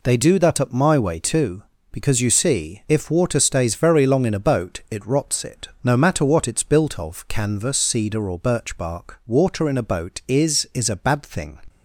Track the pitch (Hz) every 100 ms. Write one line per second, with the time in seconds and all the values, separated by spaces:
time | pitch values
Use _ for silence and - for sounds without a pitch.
0 | 131 123 147 190 165 - 135 123 147 151
1 | 98 82 - 160 123 92 - _ _ -
2 | - 127 120 - 180 110 78 87 - 151
3 | - 160 180 143 - 135 123 - 165 160
4 | 135 135 120 101 127 117 90 - - 107
5 | 104 139 - - - - - - 123 123
6 | 170 - 139 160 127 - - 147 156 -
7 | 82 - - 107 104 104 120 139 - 120
8 | 107 110 101 87 127 117 - - 85 85
9 | - - - 120 180 - 156 131 110 87
10 | 87 - - 135 160 143 - 127 113 98
11 | 131 147 - - 78 67 - _